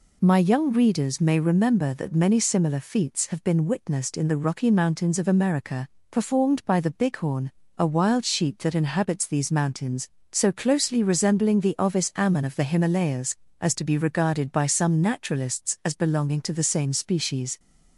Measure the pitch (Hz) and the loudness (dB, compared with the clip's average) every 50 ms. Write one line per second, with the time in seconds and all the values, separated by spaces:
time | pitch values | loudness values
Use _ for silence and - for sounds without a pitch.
0 | _ _ _ _ - 180 185 185 180 175 220 277 320 294 226 233 247 226 185 160 | _ _ _ _ 2 4 4 4 4 4 2 2 2 0 2 4 4 4 2 2
1 | 139 135 135 - 165 160 160 160 156 170 170 185 214 247 247 196 156 135 135 139 | -2 -2 -2 0 2 2 2 2 2 2 2 4 4 2 2 2 0 -2 -2 -4
2 | - 196 156 160 170 185 220 233 - - - 190 170 156 143 139 - - - 233 | -6 -2 0 2 2 4 2 2 0 0 0 2 2 2 0 -4 -6 -4 -2 -2
3 | 165 131 _ - - - 180 165 _ 180 170 165 156 165 247 - _ - 147 135 | -2 -2 _ -6 -6 -6 -6 -4 _ 0 2 2 2 0 -2 -4 _ -4 -4 -4
4 | 131 - - - 160 156 160 143 151 160 170 - - 240 214 190 170 165 160 - | -4 -4 -4 -2 -2 0 0 0 -2 -4 -2 0 2 2 4 4 2 2 0 0
5 | 175 170 165 190 165 196 190 190 190 190 170 139 - - 139 127 131 - - - | -2 -2 0 0 0 2 2 2 2 2 -2 -2 -4 -6 -8 -8 -8 -8 -12 -20
6 | _ _ - 240 208 - 269 262 262 269 285 254 _ - 185 180 160 165 - _ | _ _ -4 -4 -2 0 0 0 2 2 0 -2 _ 0 0 2 0 -2 -2 _
7 | 240 262 - - 170 151 135 131 131 135 _ - - - _ - 175 160 151 165 | -2 -2 -2 -4 -4 -4 -2 -4 -6 -6 _ -16 -20 -20 _ -2 -2 0 2 2
8 | 180 208 240 254 233 - - - 180 143 139 _ - 165 160 165 156 143 143 180 | 2 2 2 0 -2 -2 -2 -2 -2 -2 -4 _ -4 -2 0 0 -2 0 0 -2
9 | 202 - 165 - - - 151 143 139 - 160 151 143 139 131 - 139 127 127 127 | -2 -2 -2 -4 -4 -4 -2 -2 -2 0 0 0 0 -2 -4 -6 -6 -6 -6 -6
10 | - - _ - - _ - - - 202 180 - - 233 277 294 - - 247 240 | -8 -12 _ -20 -20 _ -4 0 0 0 0 0 0 0 0 0 0 -2 0 0
11 | 214 190 180 156 202 202 208 190 214 214 214 208 180 196 - - 190 196 185 190 | 2 2 2 2 2 2 2 2 2 2 2 2 2 0 0 0 -2 0 0 0
12 | 180 - _ - 202 196 180 147 139 135 - - 143 135 165 170 175 165 170 190 | -2 -2 _ -2 0 2 2 0 0 -2 -2 -2 -2 0 2 2 2 2 2 0
13 | 180 151 135 127 127 - - _ - - - _ 175 170 - - 160 151 147 151 | 0 0 -2 -2 -4 -6 -8 _ -14 -20 -12 _ -2 -2 -2 -2 -2 -2 0 0
14 | 160 156 - 175 165 160 156 151 143 135 - 151 147 143 - - 175 170 165 156 | 0 0 0 0 0 0 0 -2 -4 -2 -2 -2 0 0 0 0 2 2 2 2
15 | 165 208 254 - - - 156 135 131 127 - - _ - - _ _ 170 156 _ | 2 0 -2 -4 -6 -6 -4 -4 -4 -4 -6 -6 _ -8 -8 _ _ -8 -4 _
16 | 170 160 156 151 147 143 147 151 - - 147 165 151 - - 160 143 139 135 - | -2 0 0 0 0 0 -2 -4 -4 -4 -4 -2 -2 0 0 0 -2 0 -2 -4
17 | - - 190 160 - - 139 131 127 131 - _ _ _ _ _ _ _ _ | -2 -2 -2 -2 -2 -4 -4 -4 -6 -6 -8 _ _ _ _ _ _ _ _